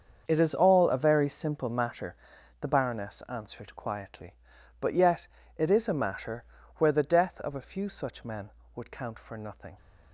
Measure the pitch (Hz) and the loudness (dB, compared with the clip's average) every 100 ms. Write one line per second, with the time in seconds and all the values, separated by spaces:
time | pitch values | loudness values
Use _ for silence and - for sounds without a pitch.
0 | _ - - 160 160 - 185 185 175 135 | _ -18 0 2 2 4 6 6 4 4
1 | 151 151 143 - 156 151 123 120 120 - | 4 4 2 0 -2 -4 -4 -2 -4 -4
2 | 90 - - - - _ 143 139 127 113 | -10 -12 -20 -20 -20 _ 0 2 2 -4
3 | 101 - - 123 104 - 104 - 117 104 | -8 -10 -10 -10 -10 -12 -14 -10 -8 -8
4 | 98 - 87 _ _ - - _ 131 170 | -10 -16 -18 _ _ -20 -20 _ -2 4
5 | 180 165 - _ - - 160 214 226 151 | 4 2 -8 _ -20 -4 2 2 2 -2
6 | 107 92 - 113 - - - - 156 147 | -2 -4 -10 -10 -14 -20 -20 0 2 2
7 | 143 170 180 - - 139 - 185 202 - | 4 4 2 -4 -8 -8 -10 -8 -6 -6
8 | 127 - 117 107 101 - - - 120 - | -8 -8 -10 -10 -10 -16 -16 -14 -14 -10
9 | 123 113 - 110 107 - 92 85 - - | -10 -10 -14 -10 -10 -12 -18 -18 -20 -20
10 | - | -20